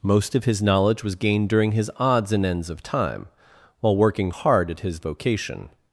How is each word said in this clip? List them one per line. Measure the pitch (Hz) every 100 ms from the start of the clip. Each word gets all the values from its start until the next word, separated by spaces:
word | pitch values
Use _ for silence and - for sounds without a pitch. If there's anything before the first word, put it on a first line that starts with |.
Most | 98 104 -
of | 131
his | 123 104
knowledge | 104 95 101 113
was | 104
gained | 92 107 104 101
during | 110 107
his | 110 104 -
odds | 131 123 101
and | 107
ends | 95 87 82
of | 80
time, | - 143 87 50 50 _ _ - _ _
while | 110
working | 98 107 104 92
hard | - 156 110 85
at | 82
his | 95 80
vocation. | 80 76 123 107 - 50 - _ _